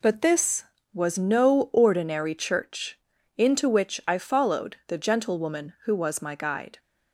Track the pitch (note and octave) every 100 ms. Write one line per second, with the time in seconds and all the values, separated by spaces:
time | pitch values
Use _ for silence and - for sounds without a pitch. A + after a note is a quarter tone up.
0 | A3 A3 D#4+ E4+ - - - _ _ F#3+
1 | F3 F3+ F#3 A#3 B3+ C#4 - - A#3 F3+
2 | D#3+ D#3 D#3 D#3 - F3+ - - - -
3 | _ _ _ - C4 C#4 C#4 G#3+ G3 -
4 | - F3+ - C4+ B3+ D#3 - - - E3+
5 | A3 A#3 A3 F3 D#3+ D3+ D3+ _ - G3+
6 | D#3+ D#3 D3+ D3 D3+ C#3+ - - _ _
7 | _